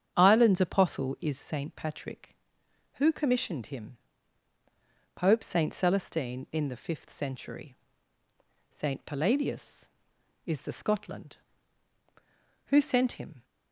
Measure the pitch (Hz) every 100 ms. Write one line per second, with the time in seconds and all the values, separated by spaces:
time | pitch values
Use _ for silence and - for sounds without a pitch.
0 | _ - 185 226 233 185 180 - 185 -
1 | 135 139 160 135 - 147 143 - 156 -
2 | - - - _ _ _ _ _ _ _
3 | 302 - 262 247 - 156 107 131 110 120
4 | _ _ _ _ _ _ _ _ _ _
5 | _ - 185 220 - 175 151 - 180 196
6 | - 165 123 123 - 160 147 123 - 160
7 | - - 139 131 - 110 110 - _ _
8 | _ _ _ _ _ _ _ - 147 135
9 | - 139 165 277 196 113 - - - _
10 | _ _ _ _ - 151 - - - 208
11 | - 107 139 - _ _ _ _ _ _
12 | _ _ _ _ _ _ _ 285 - 247
13 | 254 - - 123 _ _ _